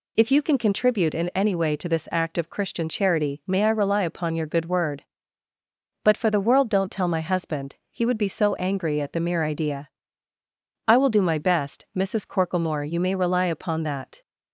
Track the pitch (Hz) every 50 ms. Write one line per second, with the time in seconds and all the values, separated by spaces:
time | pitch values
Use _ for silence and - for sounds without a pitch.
0 | _ _ _ - 226 - 262 294 - - 294 247 - 208 196 - - 254 233 214
1 | 170 156 - 160 175 175 _ 185 202 214 185 165 165 156 151 147 - 160 165 160
2 | - - - 170 165 165 _ 175 160 _ - - 196 - - - 160 160 - -
3 | 202 190 175 160 156 143 143 - _ - 185 190 208 220 220 214 202 196 202 208
4 | 190 165 _ - 180 165 165 165 160 151 - 170 165 165 180 180 170 151 143 139
5 | _ _ _ _ _ _ _ _ _ _ _ _ _ _ _ _ _ _ _ _
6 | _ 214 208 - - 220 190 202 190 220 254 269 269 220 - 196 196 185 - 190
7 | 185 175 170 160 156 156 190 185 - _ 156 139 139 139 - _ _ _ _ -
8 | 233 233 247 208 214 196 - - 214 208 202 - 180 185 202 185 - 160 151 151
9 | 147 - - 165 170 170 175 170 156 151 151 151 156 147 143 139 147 _ _ _
10 | _ _ _ _ _ _ _ _ _ _ _ _ _ _ _ _ _ - 226 254
11 | 277 269 208 208 190 175 160 156 160 185 180 160 143 143 - - - _ _ 185
12 | 190 - - - - _ - 202 180 - - 170 165 160 156 147 147 151 170 170
13 | 180 185 196 185 185 175 185 180 185 175 165 _ - 180 160 160 160 151 143 135
14 | 131 _ - - _ _ _ _ _ _